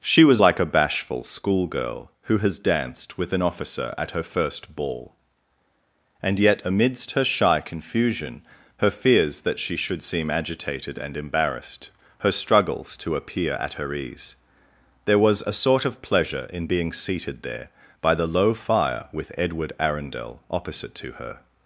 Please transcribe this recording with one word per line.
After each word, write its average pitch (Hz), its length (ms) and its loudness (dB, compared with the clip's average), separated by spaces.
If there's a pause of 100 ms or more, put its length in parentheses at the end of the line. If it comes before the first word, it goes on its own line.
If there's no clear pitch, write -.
She - 200 6
was 131 180 8
like 92 240 6
a 87 60 2
bashful 76 580 0
schoolgirl 67 840 -4 (140)
who 113 140 2
has 98 220 0
danced 76 560 -2
with 90 160 -4
an 90 80 0
officer 80 560 -2
at 80 140 -6
her 82 120 -4
first - 540 -4
ball. 64 380 -6 (1040)
And 95 180 0
yet 104 280 4
amidst 110 460 0
her 135 120 0
shy 85 360 2
confusion, 82 800 -4 (360)
her 104 120 4
fears 92 500 4
that - 180 -2
she - 160 -6
should 82 280 -4
seem 80 260 -2
agitated 76 680 -6
and 71 180 -8
embarrassed, 73 760 -4 (280)
her 101 120 2
struggles - 680 2
to 78 180 -4
appear 73 380 -4
at 69 200 -6
her 71 200 -6
ease, 65 420 -10 (680)
there 104 120 6
was 104 240 6
a - 100 -2
sort 131 340 2
of 117 160 -6
pleasure 76 500 0
in 85 140 -6
being 85 260 0
seated 80 480 -2
there 60 300 -10 (320)
by 80 120 4
the 82 120 0
low 92 260 4
fire 85 600 0
with 76 260 -8
Edward 80 420 -2
Arundel 71 720 -4
opposite - 460 -4
to - 160 -10
her. - 280 -12 (240)